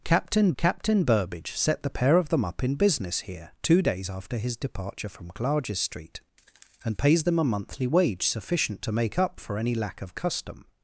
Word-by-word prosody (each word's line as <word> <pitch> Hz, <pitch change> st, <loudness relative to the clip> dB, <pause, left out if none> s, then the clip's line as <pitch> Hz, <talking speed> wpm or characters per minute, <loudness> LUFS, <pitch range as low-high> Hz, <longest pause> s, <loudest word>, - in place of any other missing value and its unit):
'Captain 190 Hz, +3 st, +3 dB
captain 195 Hz, +4 st, +2 dB
Burbage' 95 Hz, -, 0 dB
set 155 Hz, -, +1 dB
the 140 Hz, -, -2 dB
pair 135 Hz, +7 st, +4 dB
of 175 Hz, -4 st, 0 dB
them 150 Hz, -8 st, +2 dB
up 90 Hz, +5 st, -7 dB
in 130 Hz, +2 st, 0 dB
business 140 Hz, -, +2 dB
here 90 Hz, -3 st, -12 dB
two 170 Hz, +3 st, +5 dB
days 95 Hz, -, -1 dB
after 95 Hz, +4 st, -6 dB
his 120 Hz, +2 st, -3 dB
departure 105 Hz, -5 st, -7 dB
from 85 Hz, -3 st, -14 dB
Clarges 115 Hz, 0 st, -2 dB
Street 80 Hz, -4 st, -4 dB, 0.6 s
and 110 Hz, -3 st, -3 dB
pays 155 Hz, +3 st, +4 dB
them 175 Hz, -1 st, +2 dB
a 160 Hz, -, +3 dB
monthly 115 Hz, +1 st, -2 dB
wage 150 Hz, -, +2 dB
sufficient 110 Hz, -, 0 dB
to 110 Hz, -, -3 dB
make 115 Hz, +6 st, -1 dB
up 185 Hz, 0 st, +1 dB
for 105 Hz, -1 st, -6 dB
any 120 Hz, +2 st, 0 dB
lack 110 Hz, -4 st, -5 dB
of 95 Hz, -3 st, -10 dB
'custom.' -, -, -4 dB
120 Hz, 195 wpm, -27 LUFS, 95-160 Hz, 0.6 s, two